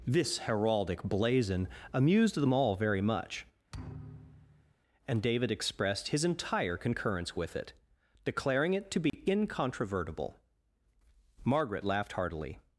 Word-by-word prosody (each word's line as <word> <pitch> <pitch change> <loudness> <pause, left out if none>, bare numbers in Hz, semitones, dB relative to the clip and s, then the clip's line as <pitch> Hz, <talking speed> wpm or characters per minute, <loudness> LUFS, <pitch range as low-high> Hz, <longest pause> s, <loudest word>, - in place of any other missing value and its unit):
This 150 +7 +2
heraldic 105 -5 +1
blazon 105 -2 +1 0.3
amused 195 +11 +5
them 140 -5 +3
all 130 -6 +3
very 105 -1 +1
much, 110 +2 -2 1.6
and 110 -3 0
David 120 0 +1
expressed 100 -2 -1
his 150 +1 +1
entire 165 - 0
concurrence 110 -7 -2
with - - -5
it, - - -8 0.5
declaring 140 +7 +1
it 195 0 -4
to 200 - +1
be 155 -6 -1
incontrovertible. 125 - -2 1.0
Margaret - - +1
laughed 100 +1 -1
heartily. 85 -4 -5
115 Hz, 115 wpm, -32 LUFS, 100-140 Hz, 1.6 s, amused